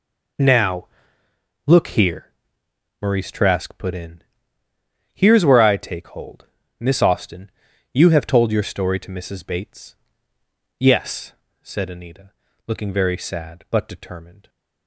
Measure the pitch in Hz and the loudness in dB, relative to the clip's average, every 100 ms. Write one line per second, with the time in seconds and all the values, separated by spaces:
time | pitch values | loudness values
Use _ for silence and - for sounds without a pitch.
0 | _ _ _ - 135 123 101 90 - _ | _ _ _ 0 2 2 0 -4 -12 _
1 | _ _ _ _ _ _ - 156 - - | _ _ _ _ _ _ 2 2 4 -2
2 | 92 78 _ _ _ _ _ _ _ _ | -2 -2 _ _ _ _ _ _ _ _
3 | 101 98 - - 98 90 - - 95 90 | -4 -4 -6 0 0 0 -4 -10 -8 -8
4 | 85 85 _ _ _ _ _ _ _ _ | -12 -18 _ _ _ _ _ _ _ _
5 | _ _ 202 226 165 123 107 101 - 85 | _ _ 4 4 6 6 6 2 -4 -12
6 | - 87 - - _ _ _ _ 120 131 | -12 -14 -14 -18 _ _ _ _ -4 2
7 | 98 90 - 90 95 _ _ _ _ 123 | 2 2 -6 -18 -18 _ _ _ _ 4
8 | 170 160 - 123 117 107 - - 92 95 | 6 6 4 2 2 0 -4 -4 -2 -2
9 | - 92 - 98 - 90 104 - - _ | -6 -12 -10 -14 -8 -8 -8 -18 -20 _
10 | _ _ _ _ _ _ _ _ 131 117 | _ _ _ _ _ _ _ _ 2 2
11 | - - - _ _ _ - - 92 87 | -2 -14 -16 _ _ _ -12 -10 -8 -10
12 | 87 82 98 _ _ _ - 110 101 98 | -16 -20 -20 _ _ _ -10 -6 -4 -2
13 | 92 90 - 87 82 85 _ 110 - 90 | -2 -2 -8 -10 -10 -18 _ -4 -4 -18
14 | - 87 82 98 _ _ _ _ | -14 -16 -16 -20 _ _ _ _